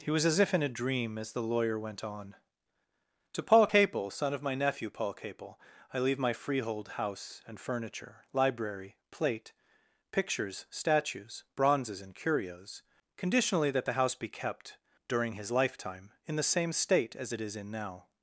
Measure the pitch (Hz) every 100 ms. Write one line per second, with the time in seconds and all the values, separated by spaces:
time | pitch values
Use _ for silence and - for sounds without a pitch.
0 | - 156 160 160 196 180 147 120 123 131
1 | 117 110 110 127 113 117 113 110 107 101
2 | 107 104 101 - _ _ _ _ _ _
3 | _ _ _ - - 226 208 208 196 113
4 | 98 - 139 139 139 131 143 - 110 -
5 | 104 98 107 95 101 - - - - 131
6 | 131 135 127 117 - 135 113 107 104 -
7 | 107 98 - - - 107 - 120 113 -
8 | - 107 _ 135 135 120 107 98 98 _
9 | _ - 151 110 - _ _ _ _ _
10 | _ - 190 - 101 - - - - 151
11 | - 101 110 - _ - 135 143 117 98
12 | 95 92 165 151 92 90 98 - _ _
13 | _ - 180 247 226 175 147 131 127 123
14 | 127 - 110 - 120 - - - _ _
15 | - 120 117 101 104 123 131 - 98 92
16 | 98 _ - 156 - 175 170 160 - 180
17 | 113 - 127 110 107 104 101 110 104 92
18 | _ _